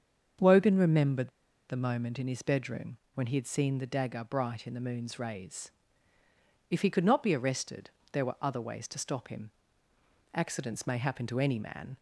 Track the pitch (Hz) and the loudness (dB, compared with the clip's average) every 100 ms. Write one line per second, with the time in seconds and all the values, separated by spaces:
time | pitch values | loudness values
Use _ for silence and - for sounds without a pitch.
0 | _ _ _ _ 185 190 208 190 175 156 | _ _ _ _ 8 10 8 6 6 6
1 | 143 131 123 _ _ _ - 127 127 120 | 4 2 -4 _ _ _ -8 -4 -2 -2
2 | 120 120 131 123 - 139 123 123 - 120 | -4 -4 -6 -4 0 0 0 -8 -10 -14
3 | _ - 120 139 120 - 139 135 131 139 | _ -4 -2 -2 -2 0 0 0 -2 -2
4 | 131 120 117 139 120 117 123 123 123 120 | -2 -6 -4 -2 -2 -4 -8 -6 -6 -6
5 | 117 - 117 104 92 - - _ _ _ | -8 -8 -8 -8 -12 -14 -16 _ _ _
6 | _ _ _ _ _ _ _ 175 196 190 | _ _ _ _ _ _ _ 0 2 4
7 | 180 262 226 143 131 131 - - - _ | 4 4 2 0 0 -2 -6 -12 -16 _
8 | _ 143 127 - 139 123 113 110 117 139 | _ -4 -4 -2 -4 -4 -8 -10 -10 -10
9 | - 135 - 117 110 _ _ _ _ _ | -6 -6 -6 -12 -14 _ _ _ _ _
10 | _ _ _ 160 170 - 123 107 - 123 | _ _ _ -6 -4 -6 -6 -6 -4 -2
11 | 135 - 120 120 139 117 92 - - 131 | -2 -4 -4 0 0 0 -6 -12 -14 -14